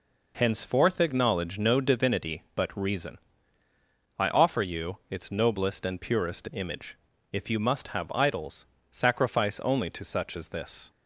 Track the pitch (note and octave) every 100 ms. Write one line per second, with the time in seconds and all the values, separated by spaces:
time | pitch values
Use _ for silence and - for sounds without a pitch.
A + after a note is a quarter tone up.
0 | _ _ _ - A#2+ A2 - B2 F3 -
1 | E3 B2+ A#2+ F2+ E2+ G2 G#2+ C3 C3 B2
2 | C3 G2 D#2+ D#2 _ - F#2 - G2 G2
3 | E2 - _ _ _ _ _ _ _ _
4 | _ - F#2+ - D#3 - F#2+ E2+ E2 G2
5 | _ - - G2+ A#2 G2 F#2+ - F#2 F#2
6 | - A2+ F2 - - G2+ F2 D2+ - -
7 | _ _ _ G2+ - A2 A2+ C#3 - G2
8 | F2 - C#3 F#2 D2+ - - _ _ -
9 | B2 - B2+ - G#2 - - C3+ F2 -
10 | - G2 E2+ F2 D#2+ E2+ - - - _